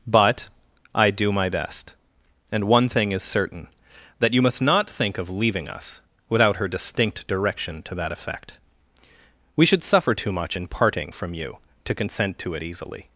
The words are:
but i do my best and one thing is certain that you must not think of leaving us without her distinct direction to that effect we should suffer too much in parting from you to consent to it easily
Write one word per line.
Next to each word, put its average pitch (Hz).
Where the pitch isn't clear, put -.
but 107
i 107
do 104
my 98
best -
and 104
one 120
thing 107
is 95
certain 87
that 117
you 123
must 127
not 170
think 101
of 90
leaving 95
us -
without 113
her 101
distinct -
direction 95
to -
that 82
effect -
we 156
should 175
suffer 170
too -
much 85
in 90
parting -
from 87
you 80
to 113
consent 101
to 87
it 78
easily -